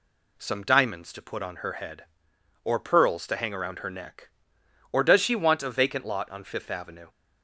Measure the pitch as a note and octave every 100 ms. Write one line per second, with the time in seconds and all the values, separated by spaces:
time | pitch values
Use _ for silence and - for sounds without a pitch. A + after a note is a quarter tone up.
0 | _ _ _ _ - G#2 G2+ C3+ B2+ F2
1 | E2+ - - A2 F#2 F2+ G2 - F2+ D#2
2 | - _ _ _ _ _ - A#2 - E3+
3 | B2 F2 - G2+ A2+ G2 F#2 F#2 G2 F#2
4 | E2+ - - _ _ _ _ _ _ C3
5 | C3 F#3+ - A#3 D#3+ D#3 C3+ A#2 C3+ C3
6 | G#2+ G2 - G2 F#2+ A2 - F#2 E2+ E2+
7 | E2+ _ _ _